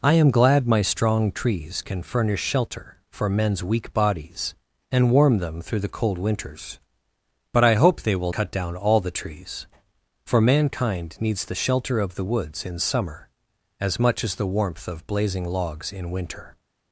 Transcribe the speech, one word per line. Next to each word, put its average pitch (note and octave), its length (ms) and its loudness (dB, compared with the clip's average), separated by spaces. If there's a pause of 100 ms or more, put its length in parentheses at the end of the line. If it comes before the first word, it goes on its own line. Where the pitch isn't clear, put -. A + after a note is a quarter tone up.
I D3 120 4
am D#3 160 6
glad B2+ 340 4
my A2+ 160 4
strong A2 500 0
trees F#2 520 -4
can F#2+ 180 -6
furnish G#2+ 380 -2
shelter - 580 -4 (140)
for - 180 -2
men's G2+ 340 0
weak A2 300 -2
bodies, G2+ 600 -2 (360)
and B2+ 200 4
warm C3+ 260 6
them E2 240 -4
through G#2 200 -4
the G2 140 -6
cold G2+ 220 -2
winters. F#2 640 -6 (760)
But A#2 100 4
I A#2 120 6
hope D3+ 260 4
they G2+ 140 0
will F2+ 160 -2
cut G2 220 -4
down F2 240 -4
all G#2 240 4
the F2+ 100 -4
trees, - 560 -12 (580)
for A#2 160 4
mankind A#2 800 2
needs A2 240 -2
the - 120 -6
shelter B2+ 420 0
of G2 160 -2
the G2 100 -4
woods F#2 440 -4
in F2 100 -6
summer F2 520 -4 (520)
as G2 180 -2
much A#2+ 240 2
as A2 120 -4
the G2+ 120 -2
warmth F#2+ 400 -2
of E2 200 -8
blazing G2 400 -2
logs F2 440 -4
in F#2 200 -8
winter. F2+ 440 -8 (380)